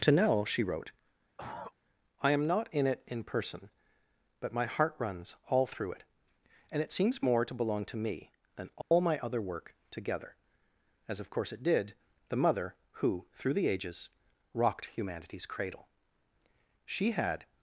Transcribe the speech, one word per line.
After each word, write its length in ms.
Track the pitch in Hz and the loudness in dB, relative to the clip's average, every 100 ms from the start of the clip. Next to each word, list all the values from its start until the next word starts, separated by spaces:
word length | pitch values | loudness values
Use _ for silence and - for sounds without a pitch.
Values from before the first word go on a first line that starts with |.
To 100 | - | 6
Nell 340 | 151 208 110 | 6 6 4
she 180 | 104 - | 2 0
wrote: 280 | 98 80 - _ _ _ _ - - - - _ _ _ _ _ | 0 -2 -6 _ _ _ _ -14 -12 -10 -12 _ _ _ _ _
"I 100 | 139 | 2
am 160 | 147 151 | 2 2
not 220 | 190 - | 0 0
in 140 | 151 135 | 0 0
it 160 | 127 - | -2 -6
in 180 | 120 | -8
person, 460 | 110 120 - - 98 _ _ _ _ _ _ _ | -2 -2 -2 -10 -16 _ _ _ _ _ _ _
but 140 | 120 | -4
my 100 | 117 | -2
heart 320 | 117 - 156 - | -2 2 0 2
runs 380 | 113 90 87 - - | -4 -4 -10 -16 0
all 160 | 131 127 | 0 0
through 260 | - 98 | -4 -6
it, 120 | - - _ _ _ _ - _ | -6 -14 _ _ _ _ -20 _
and 100 | 147 | -6
it 120 | 156 | -4
seems 280 | - 208 262 | 2 2 2
more 220 | 269 117 | 4 4
to 100 | 117 | 2
belong 300 | 120 113 104 101 | 0 0 0 -2
to 120 | 113 | -4
me 340 | 110 80 - _ _ - | -4 -4 -10 _ _ -12
than 140 | 92 - | -12 -12
all 260 | - 170 | 4 4
my 160 | 175 151 | 6 0
other 240 | 117 120 | 0 -2
work 340 | 98 85 - _ _ | -2 -6 -10 _ _
together." 460 | - 104 90 - - _ _ _ _ _ _ - | -8 -4 -4 -4 -18 _ _ _ _ _ _ -8
As 100 | 104 | -8
of 100 | 101 | -2
course 220 | - 101 | -2 -2
it 100 | 110 | -2
did, 320 | 139 147 101 - _ _ _ | 2 2 2 -10 _ _ _
the 80 | 120 | 2
mother 360 | 165 101 90 - _ - | 2 2 -4 -10 _ -2
who, 220 | 131 90 - | 0 0 -8
through 180 | - 131 | -4 -2
the 160 | 165 151 | 2 2
ages, 400 | 95 90 87 - _ _ _ _ | 0 -4 -8 -12 _ _ _ _
rocked 320 | 113 117 - - - | 2 2 2 -8 -6
humanity's 500 | 98 85 - 92 | -4 -6 -10 -12
cradle. 440 | - - 95 87 - _ _ _ _ _ _ _ _ _ | -8 -6 -6 -6 -20 _ _ _ _ _ _ _ _ _
She 260 | - - 214 | -10 -2 0
had 360 | 208 98 78 - _ | 2 -2 -2 -8 _